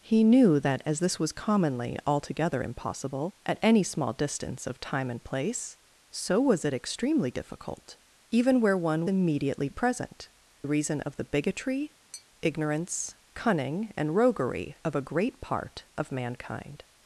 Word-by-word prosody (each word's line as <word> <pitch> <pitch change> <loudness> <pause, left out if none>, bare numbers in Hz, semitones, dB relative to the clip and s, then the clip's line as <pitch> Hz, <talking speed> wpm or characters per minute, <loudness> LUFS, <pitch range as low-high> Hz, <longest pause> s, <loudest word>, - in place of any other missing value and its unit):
He 225 -1 +5
knew, 220 - +9
that, 135 -2 0
as 155 -1 -1
this 180 +1 +1
was 160 -2 0
commonly 155 - 0
altogether 145 -1 0
impossible 135 - -6
at - - -1
any 215 0 +7
small - - -2
distance 145 -3 -4
of 130 -1 -7
time 135 -4 -3
and 120 - -9
place; 215 - -4 0.3
so 235 - +1
was 240 - +3
it 145 - 0
extremely 245 - 0
difficult, - - -11 0.3
even 250 +2 +5
where 195 -3 +5
one 165 -2 0
immediately 145 -7 +1
present, 245 - -3 0.3
reason 150 0 -1
of 145 -2 -8
the - - -5
bigotry, 260 - -2 0.5
ignorance, 155 +1 -2 0.2
cunning, 185 - -1
and 150 +2 -1
roguery 240 +3 +2
of 160 -2 -2
a 145 - +1
great 170 - -2
part - - -6
of 155 -2 -5
mankind. 125 -1 -8
155 Hz, 145 wpm, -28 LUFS, 140-220 Hz, 0.5 s, knew